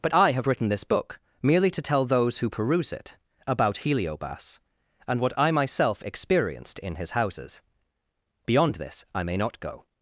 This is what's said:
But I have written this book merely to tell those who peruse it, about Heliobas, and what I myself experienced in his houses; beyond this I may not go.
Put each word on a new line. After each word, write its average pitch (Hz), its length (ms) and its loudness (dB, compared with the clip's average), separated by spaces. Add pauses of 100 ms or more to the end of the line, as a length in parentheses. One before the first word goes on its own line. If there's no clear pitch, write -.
But 156 140 0
I 175 180 6
have 127 160 0
written 120 220 2
this 101 160 0
book - 360 -2 (220)
merely 180 300 4
to 160 100 -4
tell 139 240 0
those 120 320 2
who 117 120 -2
peruse 139 420 -2
it, - 260 -12 (280)
about 113 320 0
Heliobas, 78 800 -4 (480)
and 123 120 -2
what 127 180 0
I 151 140 2
myself 139 520 0
experienced 87 760 -2
in 87 160 -6
his 85 160 -6
houses; 95 500 -4 (840)
beyond 139 300 4
this - 380 -10
I 92 100 -2
may 87 140 -2
not 107 220 -2
go. - 260 -10 (160)